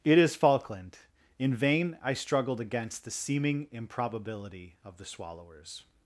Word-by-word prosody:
It 155 Hz, +2 st, +7 dB
is 165 Hz, -2 st, +7 dB
Falkland! 120 Hz, -, +2 dB, 0.4 s
In 130 Hz, 0 st, +1 dB
vain 155 Hz, +7 st, +2 dB
I 130 Hz, +1 st, -1 dB
struggled 130 Hz, -2 st, -1 dB
against 115 Hz, 0 st, -6 dB
the 115 Hz, -, -11 dB
seeming 145 Hz, +2 st, -1 dB
improbability 110 Hz, -6 st, -8 dB
of 100 Hz, -3 st, -19 dB
the 100 Hz, -, -17 dB
swallowers. 85 Hz, -2 st, -14 dB
120 Hz, 140 wpm, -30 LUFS, 100-145 Hz, 0.4 s, It